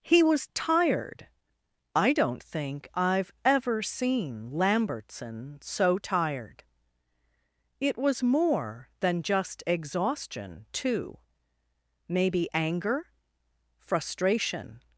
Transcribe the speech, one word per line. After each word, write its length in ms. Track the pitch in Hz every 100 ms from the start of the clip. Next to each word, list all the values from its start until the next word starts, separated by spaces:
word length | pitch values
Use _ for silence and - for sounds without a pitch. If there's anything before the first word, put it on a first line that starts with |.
He 220 | - 339
was 240 | 320 302 -
tired; 720 | - - 320 349 156 110 - - _ _ _ _ _ _
I 180 | 151 208
don't 280 | 294 156 123
think 480 | - 160 143 143 -
I've 380 | - 180 190 190 _
ever 360 | 254 269 254 220
seen 680 | 208 - 254 254 156 113 113
Lambertson 1080 | 147 190 220 220 117 - - 117 113 135 147
so 360 | - - 185 185
tired. 680 | - 185 165 135 107 - _ _ _ _ _ _ _ _ _ _ _ _
It 180 | 277 -
was 240 | 277 262
more 680 | 247 277 339 208 110 113 - _
than 220 | 180 175
just 400 | 160 190 185 - -
exhaustion, 1000 | 175 147 180 202 294 - 120 98 85 107
too. 460 | - 262 220 107 - _ _ _ _ _ _ _ _ -
Maybe 420 | 175 185 175 170
anger? 540 | 160 160 175 202 269 349 _ _ _ _ _ _ _
Frustration? 1040 | - 170 - - 185 220 - 160 - 113 _